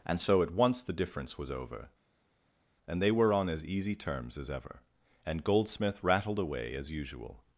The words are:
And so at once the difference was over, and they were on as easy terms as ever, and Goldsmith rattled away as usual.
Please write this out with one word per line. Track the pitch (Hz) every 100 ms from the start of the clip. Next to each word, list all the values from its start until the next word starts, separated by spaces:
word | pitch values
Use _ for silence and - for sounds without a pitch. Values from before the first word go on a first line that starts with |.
And | - 87
so | - 98
at | 82
once | 87 123 127
the | -
difference | 85 87 - 65 -
was | 67
over, | 65 62 58 55 _ _ _ _ _ _ _ _ _ -
and | 85
they | 101
were | 113 110
on | 101 92
as | 80
easy | 78 98 98 101
terms | - 67 60 73
as | 67
ever, | 67 - - _ _ _ _ -
and | 80
Goldsmith | 90 104 104 - 104 98
rattled | 90 92 104 104
away | 82 67 58 65
as | 71
usual. | 78 71 64 58 - _